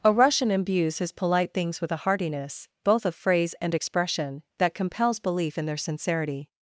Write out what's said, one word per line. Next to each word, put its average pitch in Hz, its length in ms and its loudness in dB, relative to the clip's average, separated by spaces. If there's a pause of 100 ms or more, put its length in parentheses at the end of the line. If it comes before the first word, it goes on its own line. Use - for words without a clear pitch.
A 214 80 6
Russian 247 380 4
imbues 185 480 0
his 175 140 -4
polite 180 420 0
things 170 260 -4
with 170 120 -4
a 165 60 -2
heartiness, 151 680 -4 (160)
both 220 220 2
of 170 80 0
phrase 170 480 2
and 170 140 -2
expression, 156 720 -2 (140)
that 175 180 2
compels 226 420 0
belief 175 400 -2
in 156 80 -2
their 151 100 -2
sincerity. 151 760 -4 (120)